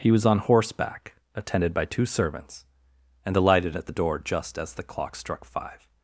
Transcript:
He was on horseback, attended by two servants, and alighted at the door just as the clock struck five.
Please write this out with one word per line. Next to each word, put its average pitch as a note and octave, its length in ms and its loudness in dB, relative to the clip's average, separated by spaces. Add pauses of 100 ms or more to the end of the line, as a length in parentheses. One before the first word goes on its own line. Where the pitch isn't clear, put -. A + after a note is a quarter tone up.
He A#2 80 4
was A2 160 4
on G#2+ 140 4
horseback, - 720 0 (220)
attended F2 400 -2
by D#2+ 100 0
two - 220 -2
servants, - 580 -4 (580)
and F#2+ 140 -2
alighted F#2 380 4
at F2 100 -6
the - 80 -10
door E2 300 -2
just - 400 -6
as D#2+ 160 -8
the - 80 -10
clock - 340 -10
struck - 300 -10
five. - 420 -10 (160)